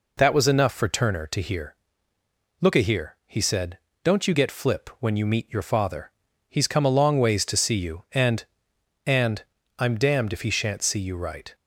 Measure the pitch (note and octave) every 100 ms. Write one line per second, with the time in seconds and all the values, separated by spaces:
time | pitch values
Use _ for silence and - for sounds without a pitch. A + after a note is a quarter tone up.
0 | _ - C#3 D3 C3 C#3 C3+ - A2 -
1 | A#2 F2 D#2 - E2+ F2+ D2+ _ _ _
2 | _ _ _ _ _ _ F#3 E3+ G2+ G2+
3 | D#2 _ _ A2+ - G2 F2+ F2+ _ _
4 | D#3+ G3 - D#3 B2+ - C3+ - - -
5 | A#2 G#2 G#2+ A2+ - G#2+ - A2+ G2 D2
6 | - _ _ _ _ D3+ - D3+ C#3 C3
7 | D3 C#3+ A#2+ G2+ - G#2+ - G#2+ F2 E2
8 | _ C3+ B2+ A2+ - _ _ _ _ _
9 | - C3 A#2+ G#2+ - _ _ - B2 A2
10 | C#3 C#3+ A2 - A#2 - G#2+ G2+ - G#2+
11 | F#2 F2+ E2+ D2+ - -